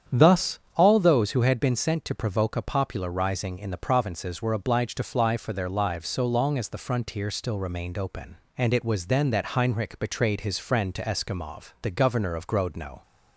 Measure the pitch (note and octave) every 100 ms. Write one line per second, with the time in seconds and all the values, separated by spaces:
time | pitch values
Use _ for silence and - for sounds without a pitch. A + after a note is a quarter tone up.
0 | - A#2+ D#3+ F3+ - - _ - F#3+ A3
1 | F3 C#3 G#2 C3 B2 B2 C3+ A#2+ - E3
2 | - - A2 G2 A2 A#2 - C#3 C3+ G#2
3 | F2+ F2+ F#2+ F#2+ F#2+ F2+ G2+ F2+ - B2+
4 | G2+ E2+ F#2 F2 A2+ A2 B2+ A#2+ A#2+ -
5 | - B2+ A2+ A2+ - F#2+ F2+ G2 G2+ E2+
6 | - - B2 A#2+ C#3 C#3+ A2 G#2+ - B2
7 | A2+ G#2+ G#2 - - G#2 F#2 F2 F2 F2+
8 | F#2+ - C#2 E2 _ - A#2+ B2 A2+ G#2
9 | F2 B2+ D3 G#2+ - B2+ B2 A2 G#2+ -
10 | A2 - A2+ G#2 G#2+ - - A#2+ F#2+ F2+
11 | A2+ G2 - F#2 D#2 D#2 - _ G#2+ F2
12 | C3 A2+ F#2+ E2 - G#2 F#2 D#2+ D2 B1+
13 | _ _ _